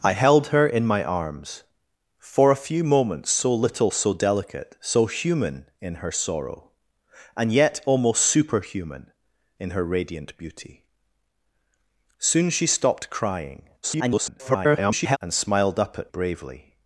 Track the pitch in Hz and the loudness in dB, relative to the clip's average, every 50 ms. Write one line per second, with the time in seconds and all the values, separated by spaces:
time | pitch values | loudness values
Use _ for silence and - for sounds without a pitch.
0 | - 98 95 101 127 139 147 151 143 - - 147 147 - - 113 117 113 104 101 | 2 2 2 6 6 8 8 8 6 4 2 2 4 4 2 0 0 2 0 0
1 | - 73 90 87 82 78 73 69 69 - - - _ _ _ _ _ _ _ _ | 0 -2 -2 -4 -4 -6 -8 -12 -14 -16 -16 -18 _ _ _ _ _ _ _ _
2 | _ _ _ _ - - - - 135 139 139 139 - - 160 165 170 147 143 139 | _ _ _ _ -20 -4 4 4 6 6 6 2 0 -6 -4 -2 0 2 2 2
3 | 127 107 85 71 - - - - - 131 123 113 120 117 - - 120 101 - - | 2 0 -4 -6 -4 -4 -2 0 0 0 0 2 0 -2 0 0 0 0 0 0
4 | - 107 95 85 101 101 104 101 98 - - 71 - - - _ - - - 120 | 0 -2 0 2 0 0 0 0 -2 -6 -12 -14 -14 -14 -20 _ -8 0 2 2
5 | 113 110 - - - 170 170 156 110 80 67 67 67 _ _ _ 101 90 85 - | 2 2 -2 -4 -2 -2 -2 0 -2 -4 -6 -8 -16 _ _ _ -10 -10 -10 -8
6 | - 85 - - - - 85 76 67 62 - - _ _ _ _ _ _ _ _ | -8 -6 -6 -4 -4 -4 -4 -4 -6 -8 -10 -14 _ _ _ _ _ _ _ _
7 | _ _ _ - - _ _ - 117 113 110 135 151 - - - - 135 135 131 | _ _ _ -20 -20 _ _ -2 -2 2 4 4 4 4 2 -4 0 0 2 4
8 | 123 117 113 - - - - 156 151 - - 104 95 - - 101 87 80 71 67 | 4 2 2 2 0 2 2 2 2 2 0 -2 -2 -4 -8 -8 -8 -8 -12 -14
9 | - _ _ _ _ _ _ _ _ _ _ _ 95 90 90 98 87 85 92 90 | -16 _ _ _ _ _ _ _ _ _ _ _ -10 -6 -4 -4 -4 -2 -2 -2
10 | 90 - 85 78 71 - - _ 82 80 - - - - 67 _ _ _ _ _ | -2 -4 -8 -12 -12 -14 -16 _ -14 -14 -14 -16 -20 -20 -20 _ _ _ _ _
11 | _ _ _ _ _ _ _ _ _ _ _ _ _ _ _ _ _ _ _ _ | _ _ _ _ _ _ _ _ _ _ _ _ _ _ _ _ _ _ _ _
12 | _ _ _ _ - - - 165 175 175 - - 170 156 - - - 131 - - | _ _ _ _ -4 0 2 2 2 2 0 -2 0 0 0 2 2 0 0 0
13 | - - - - 117 104 95 90 76 69 67 - - _ _ _ - - - 156 | -8 -10 -6 -4 -4 -2 -4 -4 -8 -10 -12 -16 -20 _ _ _ -8 -6 -2 0
14 | - 123 - - - - - _ - - - 98 - 147 147 - 101 101 107 - | 0 2 0 0 -2 -4 -10 _ -2 -2 -2 2 2 2 2 2 2 0 0 0
15 | - - 135 - - 87 80 - - 104 101 101 101 98 87 104 104 - - - | 0 0 0 -2 -2 -4 -4 -4 0 2 2 4 4 2 2 0 -2 -2 -4 -12
16 | - - - 90 90 90 85 - 76 65 65 67 - _ _ _ _ | -12 -10 -6 -4 -4 -4 -4 -6 -10 -14 -16 -16 -20 _ _ _ _